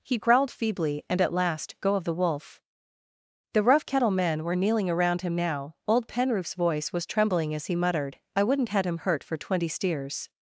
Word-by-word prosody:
He 250 - -1
growled 245 +4 +4
feebly, 165 -10 -2
and 180 +1 +1
at 185 - +2
last 175 -3 -1
go 195 +1 +2
of 195 - -1
the 170 - -2
Wolf. 165 -4 -3 0.9
The 215 - +4
rough 265 +7 +6
kettle 260 -5 +2
men 170 -5 0
were 170 +2 -1
kneeling 200 +1 +1
around 175 +1 +1
him 175 -2 -2
now; 160 -3 -3
old 230 +2 +3
Penroof's 235 -9 -1
voice 155 -4 0
was 175 -1 -2
trembling 180 -8 +1
as 150 -1 -5
he 180 - -1
muttered, 165 -6 -1 0.2
"I 200 - +4
wouldn't 255 +1 +1
had 200 -2 +1
him 170 -2 -2
hurt 170 -4 -1
for 160 - -5
twenty 175 +1 -2
steers." 155 -5 -3
180 Hz, 200 wpm, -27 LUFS, 165-210 Hz, 0.9 s, rough